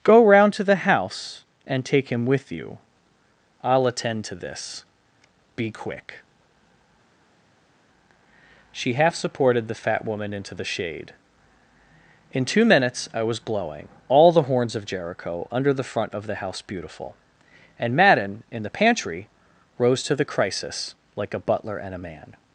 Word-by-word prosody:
Go 225 +2 +9
round 205 0 +9
to 210 - -3
the 200 0 +4
house 160 - -1 0.3
and 130 -2 -3
take 140 0 +1
him 120 -2 -2
with 135 +1 -1
you. 85 - -11 0.8
I'll 130 +1 +3
attend 115 -3 -3
to 100 - -9
this. 85 - -11 0.7
Be 115 -2 -4
quick!" - - -12 2.5
She 125 - -3
half 160 +6 +3
supported 125 -9 0
the 115 - -9
fat 110 - -1
woman 105 -2 -6
into 100 -1 -11
the - - -9
shade. - - -6 1.2
In 130 -1 -2
two 215 - +3
minutes 125 - +4
I 115 - -2
was 110 0 -3
blowing 85 -11 -7 0.2
all 155 +7 +8
the 165 -5 +3
horns 120 -3 -1
of 110 - -6
Jericho 90 -3 -8
under 130 +4 +1
the 135 -1 -5
front 115 -3 -4
of 105 0 -8
the 100 -2 -6
House 95 -1 -8
Beautiful, - - -12 0.6
and 120 +2 -2
Madden, 110 - +5
in 115 - -9
the 105 - -8
pantry, 225 - +1 0.5
rose 125 +1 +2
to - - -1
the - - 0
crisis - - -3 0.2
like - - -6
a - - -7
butler - - -2
and 95 -1 -11
a 90 0 -12
man. 80 -4 -16
120 Hz, 155 wpm, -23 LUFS, 105-140 Hz, 2.5 s, Go